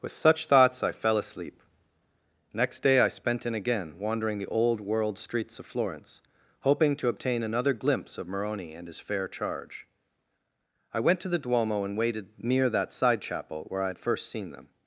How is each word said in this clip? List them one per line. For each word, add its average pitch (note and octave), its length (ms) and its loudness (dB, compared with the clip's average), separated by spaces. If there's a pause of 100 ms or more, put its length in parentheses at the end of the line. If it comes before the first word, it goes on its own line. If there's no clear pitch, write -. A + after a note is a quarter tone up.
With - 140 -8
such - 320 4
thoughts C3 340 6
I F2+ 120 0
fell A2 260 2
asleep. - 420 -8 (920)
Next A#2 260 -2
day C3+ 180 6
I A2+ 80 6
spent A#2+ 380 -2
in A#2 80 -2
again F#2+ 460 -2
wandering G#2+ 400 -2
the G2 120 -4
old A2+ 300 2
world G#2+ 380 -2
streets - 400 -4
of G#2+ 80 -14
Florence, F#2+ 560 -6 (400)
hoping C#3+ 340 4
to B2 140 0
obtain A#2 340 -2
another A#2+ 300 0
glimpse B2 440 0
of F2+ 80 -6
Moroni G2 480 -4
and F2 140 -10
his E2 120 -6
fair G2 280 -4
charge. E2 600 -8 (1040)
I A2+ 60 0
went F3 200 2
to - 80 -8
the F3 100 0
Duomo A2+ 460 0
and G2+ 140 -4
waited A2 400 -2
near B2+ 320 2
that G2+ 240 0
side A#2+ 260 2
chapel D#2+ 480 -6
where F#2+ 140 -2
I F#2+ 80 0
had F#2 100 -6
first - 320 -2
seen G2 220 -6
them. C#2 160 -16 (180)